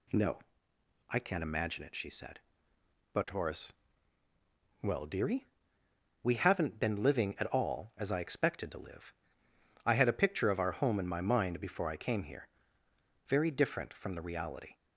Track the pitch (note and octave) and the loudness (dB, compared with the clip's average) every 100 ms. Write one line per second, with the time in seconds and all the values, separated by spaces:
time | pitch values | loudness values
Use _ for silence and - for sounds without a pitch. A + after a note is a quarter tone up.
0 | _ G#2+ F#2+ - - _ _ _ _ _ | _ 2 2 0 -10 _ _ _ _ _
1 | _ B2 - F2 D#2+ D#2 E2 - D2 - | _ -4 -2 -4 -2 -2 -2 -4 -10 -10
2 | D2 - - - _ _ _ _ _ _ | -10 -10 -12 -16 _ _ _ _ _ _
3 | _ G#2 - G2 E2 D#2 - _ _ _ | _ -2 0 -2 -2 -4 -10 _ _ _
4 | _ _ _ _ _ _ _ _ G2+ D2+ | _ _ _ _ _ _ _ _ -2 -2
5 | D2+ F#2 B2+ C4 _ _ _ _ _ _ | -2 -2 0 -2 _ _ _ _ _ _
6 | _ _ B2 A#2 F3+ G3 C#3+ - A2+ G#2 | _ _ 0 4 4 4 0 0 0 4
7 | A#2+ C3 G2 - G2+ C3+ F2 B1+ G2 - | 2 4 0 0 0 2 0 -2 -8 -6
8 | G2+ F#2 F2 - E3 - - - - - | -2 -2 -2 0 0 0 -10 -10 -14 -16
9 | - _ _ _ _ _ _ _ - A#2 | -20 _ _ _ _ _ _ _ 0 4
10 | A#2+ - G3 - G#2+ F#2+ F#2 - C3 G#2 | 4 4 0 4 2 4 0 2 2 2
11 | F2+ F2 F#2 A#2+ F#2 E2+ G2 - E2 D#2 | 0 0 2 2 2 -2 -6 -4 -4 -2
12 | - A2 D2+ B1+ - _ _ _ _ _ | -2 -4 -4 -12 -16 _ _ _ _ _
13 | _ _ - C#3+ D#3+ C#3 C#3+ - C#2+ - | _ _ 0 2 2 2 2 2 -8 -8
14 | G2+ F2 E2+ E2+ E2 C2+ - - _ | -6 -6 -4 -4 -4 -6 -12 -20 _